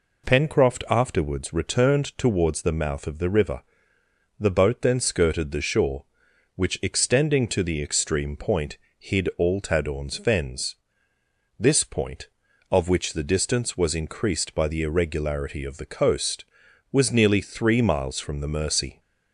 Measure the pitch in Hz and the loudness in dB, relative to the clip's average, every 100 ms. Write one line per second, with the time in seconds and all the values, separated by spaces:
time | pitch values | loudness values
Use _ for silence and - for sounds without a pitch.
0 | _ _ - 127 151 - 127 - - 110 | _ _ 2 2 4 4 4 2 0 0
1 | 127 95 71 69 - 82 - - 127 143 | 2 0 -2 -4 -4 -4 -2 2 2 2
2 | 139 - 127 95 82 78 87 80 76 71 | -2 -2 0 2 2 0 -2 -2 -2 -4
3 | - 76 90 104 82 65 _ _ _ _ | -8 -4 0 2 2 -4 _ _ _ _
4 | _ _ _ _ 104 90 98 123 127 127 | _ _ _ _ 0 4 2 4 0 0
5 | - - 82 78 76 73 - 113 78 67 | -2 2 2 2 -4 -4 -2 0 0 -2
6 | _ _ _ _ _ - 92 - 95 - | _ _ _ _ _ -4 -4 -2 -4 -2
7 | - 123 151 143 120 - 87 76 73 - | 2 2 2 2 0 -2 -2 -2 -2 -4
8 | - 76 71 73 - 92 73 - _ _ | -2 -2 -2 -6 -2 -2 -2 -10 _ _
9 | - 98 85 - 87 98 - 80 73 69 | -2 -2 -2 0 0 0 0 0 0 -6
10 | 71 - 117 101 67 64 - - _ _ | -8 -4 0 0 -2 -8 -10 -10 _ _
11 | _ _ _ _ _ _ 110 156 - - | _ _ _ _ _ _ 2 2 -2 -6
12 | 67 64 - _ _ _ _ 95 87 90 | -8 -10 -18 _ _ _ _ 2 4 0
13 | - 80 73 92 - 123 120 - 85 80 | 0 -6 0 0 2 -2 -2 0 0 0
14 | 78 - 113 82 - - 78 80 78 82 | -6 -2 -2 -2 -4 -2 -2 0 0 0
15 | 82 78 76 73 71 73 69 67 73 - | 0 -2 -2 -4 -6 -8 -10 -10 -14 0
16 | 139 78 - - - _ _ _ _ 135 | 0 0 -4 -8 -14 _ _ _ _ 0
17 | 120 117 107 101 - - 113 120 113 73 | 2 4 6 4 0 0 2 4 4 2
18 | 65 - - 73 71 76 76 - 67 - | -2 -8 -8 -6 -4 -2 -2 -2 -4 -14
19 | _ _ _ | _ _ _